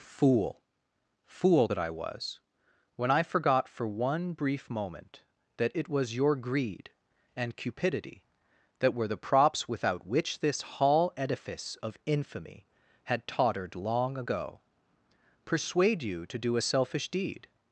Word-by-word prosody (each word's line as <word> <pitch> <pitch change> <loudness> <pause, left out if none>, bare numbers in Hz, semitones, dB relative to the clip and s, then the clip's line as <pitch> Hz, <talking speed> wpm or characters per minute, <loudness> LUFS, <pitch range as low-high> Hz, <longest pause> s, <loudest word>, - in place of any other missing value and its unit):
Fool! 130 -5 +2 0.6
fool 180 -9 +5
that 105 -2 -1
I 80 - -2
was! 80 0 -7 0.6
when 125 +2 0
I 150 - +6
forgot 155 -7 +3
for 120 - -7
one 130 +11 -1
brief 140 -4 -3
moment 100 -7 -7 0.3
that 115 0 +1
it 160 - -3
was 135 -5 -1
your 145 +3 +4
greed 125 -5 -3 0.4
and 120 -1 -4
cupidity 155 +10 -3 0.6
that 130 -1 +4
were 115 -3 -1
the - - -3
props - - +4
without - - -2
which - - 0
this 150 -4 +1
hall 150 +6 +3
edifice 135 -1 -4
of 110 -2 -7
infamy 145 -1 -4 0.4
had - - -1
tottered 90 -3 0
long 120 +8 -1
ago; 125 - -4 0.8
persuade 180 - +2
you 85 -5 -5
to 125 - -7
do 120 +1 0
a 115 - +2
selfish 135 +4 +1
deed! 185 0 -4
130 Hz, 140 wpm, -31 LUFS, 115-150 Hz, 0.8 s, I